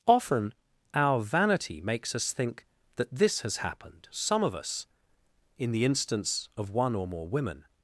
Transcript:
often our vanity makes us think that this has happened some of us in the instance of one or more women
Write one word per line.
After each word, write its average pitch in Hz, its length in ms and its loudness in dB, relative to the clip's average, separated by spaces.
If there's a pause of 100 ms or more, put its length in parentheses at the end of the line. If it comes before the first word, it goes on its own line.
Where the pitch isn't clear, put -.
often 127 460 4 (400)
our 139 280 4
vanity 156 600 0
makes 110 340 -2
us - 180 -2
think 120 320 -4 (300)
that - 180 -2
this 180 280 2
has - 160 -4
happened - 520 -10
some - 340 0
of 117 120 0
us - 320 -8 (720)
in 117 140 -2
the 113 140 2
instance 123 720 0
of 101 120 -6
one 117 260 0
or 95 120 -2
more 85 200 -6
women 92 380 -4 (200)